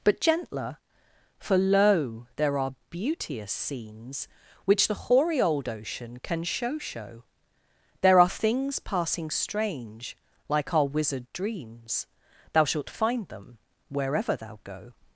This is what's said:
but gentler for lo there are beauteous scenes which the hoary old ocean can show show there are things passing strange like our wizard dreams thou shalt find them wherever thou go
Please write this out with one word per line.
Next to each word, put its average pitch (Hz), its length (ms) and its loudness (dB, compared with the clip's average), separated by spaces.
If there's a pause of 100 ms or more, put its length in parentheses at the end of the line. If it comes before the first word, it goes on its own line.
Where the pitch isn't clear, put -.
but 202 160 2
gentler 147 580 -2 (600)
for 190 220 2
lo 190 640 4 (100)
there 147 220 2
are 135 160 0 (160)
beauteous 170 600 -4
scenes 113 760 -8 (380)
which 208 220 6
the - 180 -4
hoary 302 340 4
old 156 300 2
ocean 113 540 -8
can 165 200 -2
show 247 360 -4
show 110 440 -10 (760)
there 185 180 8
are 180 100 8
things 262 500 -2
passing 170 500 -2
strange 131 880 -6 (320)
like 147 240 0
our 151 140 4
wizard 139 460 -2
dreams 120 760 -6 (460)
thou 156 120 6
shalt 147 240 -2
find 226 380 -2
them 107 320 -14 (300)
wherever 143 460 0
thou 110 280 -12
go 98 300 -12 (220)